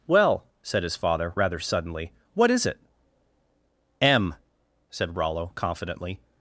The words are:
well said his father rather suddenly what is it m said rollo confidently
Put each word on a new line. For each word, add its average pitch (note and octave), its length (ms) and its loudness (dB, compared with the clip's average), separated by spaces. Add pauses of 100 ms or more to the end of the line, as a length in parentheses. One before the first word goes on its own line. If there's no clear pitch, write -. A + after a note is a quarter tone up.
well E3+ 380 4 (180)
said G2 200 -2
his E2+ 140 -4
father E2+ 380 0
rather F#2 240 0
suddenly E2 540 -6 (220)
what A#3 160 4
is B3 160 0
it - 120 -4 (1200)
m A#2 340 2 (560)
said E2+ 260 -4
rollo E2 380 -2
confidently F2 680 -6 (200)